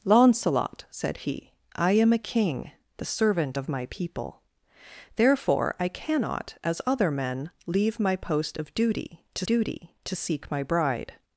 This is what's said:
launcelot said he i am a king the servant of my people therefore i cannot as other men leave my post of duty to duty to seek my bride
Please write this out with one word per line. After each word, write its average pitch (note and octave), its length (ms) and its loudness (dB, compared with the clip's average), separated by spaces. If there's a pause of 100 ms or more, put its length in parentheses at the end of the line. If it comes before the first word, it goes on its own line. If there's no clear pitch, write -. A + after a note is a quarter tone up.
launcelot G#3+ 840 4
said - 280 -6
he - 360 -8 (220)
i F3 180 2
am A3+ 180 6
a A#3 60 4
king G3+ 540 -2 (260)
the - 80 -8
servant F3 520 0
of C#3 140 -4
my C3 180 -4
people - 540 -8 (760)
therefore G#3+ 640 2
i F3+ 80 -2
cannot - 760 -4
as E3+ 220 -2
other A#3 260 2
men C3+ 400 -4 (140)
leave G#3 340 0
my F#3+ 160 2
post D#3 420 -2
of - 160 -8
duty - 600 -2
to - 120 -6
duty - 580 -2
to - 120 -6
seek - 360 -6
my C#3+ 120 -2
bride C#3+ 520 -2 (220)